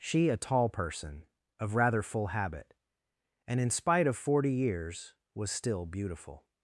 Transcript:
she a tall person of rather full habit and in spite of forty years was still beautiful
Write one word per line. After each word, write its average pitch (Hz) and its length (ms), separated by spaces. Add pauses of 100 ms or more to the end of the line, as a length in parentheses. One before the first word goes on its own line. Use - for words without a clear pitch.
she 165 260
a 123 60
tall 120 360
person 78 560 (340)
of 104 140
rather 117 280
full 104 260
habit 90 440 (760)
and 123 140
in 123 100
spite 170 360
of 127 100
forty 143 380
years 90 600 (200)
was 104 180
still 98 320
beautiful 85 640 (180)